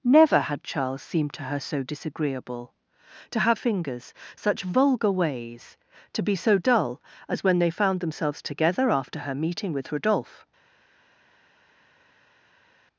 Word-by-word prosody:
Never 300 +5 +8
had 145 -2 -4
Charles 135 0 -3
seemed 150 -4 -1
to 145 - -9
her 145 +2 -3
so 140 0 -3
disagreeable, 130 -4 -5 0.6
to - - -2
have 230 +1 +4
fingers, 170 - -3 0.2
such 205 -1 -1
vulgar 235 +2 +3
ways, 125 -10 -4 0.4
to - - -1
be 205 - +1
so 195 +2 +3
dull 180 - +2 0.3
as - - -3
when 185 -2 +5
they 175 -1 +4
found 190 +2 +1
themselves 155 -3 -3
together 165 - +1
after 135 -9 -1
her 140 -2 -5
meeting 165 +5 -3
with 140 +3 -5
Rodolphe. 210 +9 -1
165 Hz, 135 wpm, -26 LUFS, 140-200 Hz, 0.6 s, Never